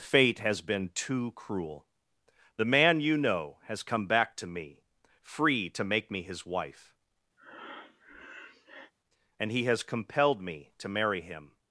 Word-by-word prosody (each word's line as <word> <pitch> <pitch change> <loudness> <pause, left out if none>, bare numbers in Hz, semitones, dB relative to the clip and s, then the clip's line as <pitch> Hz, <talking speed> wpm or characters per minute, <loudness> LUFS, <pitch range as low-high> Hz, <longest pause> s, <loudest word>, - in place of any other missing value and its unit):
"Fate 130 -5 +5
has 105 -4 -1
been 95 0 -3
too 120 -4 -3
cruel. 80 -10 -8 0.7
The 110 - +1
man 155 +6 +7
you 155 +1 +2
know 85 - -1
has - - -7
come 115 -4 -3
back 115 +2 +3
to - - -8
me, 85 -5 -11 0.4
free 135 - +1
to - - -4
make 105 +2 -1
me 95 -3 -5
his 90 -2 -11
wife, - - -7 2.4
and 110 0 -3
he 120 0 0
has 120 -2 +2
compelled 140 +2 +1
me 80 -6 -11
to - - -9
marry 105 -2 0
him. 80 -4 -16
105 Hz, 145 wpm, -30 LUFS, 90-120 Hz, 2.4 s, man